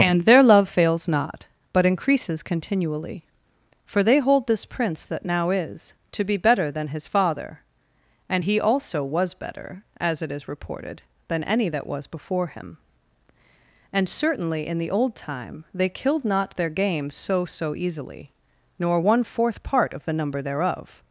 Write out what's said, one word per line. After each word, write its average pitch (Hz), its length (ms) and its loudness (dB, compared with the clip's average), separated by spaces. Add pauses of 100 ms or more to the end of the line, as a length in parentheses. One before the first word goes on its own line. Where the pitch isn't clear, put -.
And 175 240 4
their 247 160 10
love 208 260 8
fails 165 400 2
not, 147 400 -2 (260)
but 180 120 4
increases 185 560 0
continually: 165 800 -4 (640)
for - 160 0
they 226 160 6
hold 277 300 4
this 220 180 0
Prince 196 400 -4
that - 180 -6
now 175 280 0
is, 165 420 -4 (200)
to 208 100 -2
be 202 140 0
better 185 340 2
than 151 160 -4
his 147 200 -8
father, 175 520 -2 (680)
and 180 180 0
he 208 180 2
also 233 420 0
was 165 320 -2
better, - 480 -12 (160)
as 170 240 -2
it 147 80 -6
is 147 160 -8
reported, - 560 -10 (240)
than 160 160 -2
any 220 280 0
that 147 140 -6
was 143 220 -6
before 180 400 -4
him: 92 300 -14 (1120)
and 190 160 2
certainly 165 600 -2
in 165 120 -2
the 165 100 -2
old 233 280 0
time 135 480 -10 (100)
they 185 140 0
killed 277 340 -2
not 196 320 0
their 165 140 -2
game 156 420 -2
so 185 340 -2
so 156 300 -4
easily, 156 560 -6 (480)
nor 175 220 2
one 220 260 4
fourth - 380 -2
part 226 320 0
of 143 100 -10
the 156 80 -2
number 143 300 -2
thereof. 143 680 -4